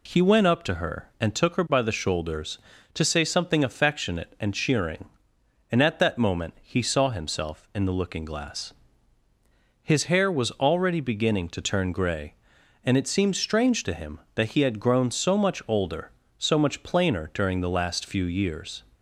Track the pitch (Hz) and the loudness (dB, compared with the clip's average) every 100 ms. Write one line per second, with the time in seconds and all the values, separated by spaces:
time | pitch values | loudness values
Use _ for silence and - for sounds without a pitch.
0 | - 170 180 220 185 170 - 82 82 - | 0 2 6 6 4 2 -2 -4 -4 -8
1 | - _ 107 - 170 170 170 135 113 98 | -14 _ -2 2 0 0 2 2 2 -2
2 | 98 87 82 78 78 - - - _ - | 0 0 -2 -6 -8 -12 -16 -20 _ -2
3 | 156 170 160 180 175 160 131 - 147 147 | 0 2 2 0 0 0 0 2 0 0
4 | - 85 - - 104 - - 120 82 - | -6 -6 -8 -6 -4 -2 0 0 0 -6
5 | - _ _ _ _ _ _ 117 151 - | -14 _ _ _ _ _ _ 2 2 2
6 | 175 - 110 87 82 - - 123 117 139 | 0 2 0 0 -4 -10 -4 -2 0 2
7 | 135 104 78 - 78 - _ 101 95 92 | 0 0 -6 -6 -6 -8 _ -2 0 0
8 | 87 82 78 73 73 - - - _ _ | -4 -6 -8 -8 -8 -12 -14 -18 _ _
9 | _ _ _ _ _ _ _ _ - 151 | _ _ _ _ _ _ _ _ 0 0
10 | - 180 196 156 117 - 139 180 185 170 | 2 2 2 0 -2 0 2 2 0 -2
11 | 127 104 113 101 85 - - 101 92 87 | -4 0 0 0 -2 -6 -2 -2 0 0
12 | 90 80 73 _ _ _ _ _ 131 131 | -2 -2 -8 _ _ _ _ _ 0 0
13 | 131 - 202 185 - 214 254 226 - 82 | 2 0 0 0 -2 2 2 0 -4 -6
14 | 78 78 _ - 110 147 139 107 120 127 | -10 -12 _ -4 0 2 0 2 2 2
15 | 127 - - 202 196 - - 107 92 80 | 2 0 0 2 0 -2 -2 0 0 -6
16 | - _ _ _ - 156 147 - - 180 | -10 _ _ _ 0 2 2 -2 -2 2
17 | 180 92 78 - 95 92 90 90 87 - | 2 0 -4 -2 0 0 0 0 0 -4
18 | - 101 90 90 95 78 82 - - _ | -4 -2 0 0 -2 -4 -12 -16 -18 _